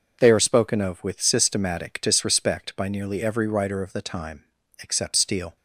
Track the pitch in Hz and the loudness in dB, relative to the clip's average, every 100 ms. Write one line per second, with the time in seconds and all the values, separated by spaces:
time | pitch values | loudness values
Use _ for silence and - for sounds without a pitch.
0 | _ _ 123 107 - 120 107 110 95 87 | _ _ 6 6 4 2 2 -2 -2 -4
1 | 98 - - 120 - 107 95 85 - - | -8 -2 0 2 0 0 -2 -4 -8 -6
2 | 110 - 104 - 107 85 - - 98 101 | 0 0 2 0 0 -2 -8 -6 -4 -4
3 | 101 98 110 113 107 107 101 98 95 104 | -4 -2 -2 0 0 0 -2 -2 -4 -8
4 | - 92 80 76 _ _ _ - - - | -8 -8 -10 -12 _ _ _ -20 -6 -6
5 | 101 - - 98 87 _ | -2 -2 0 -2 -6 _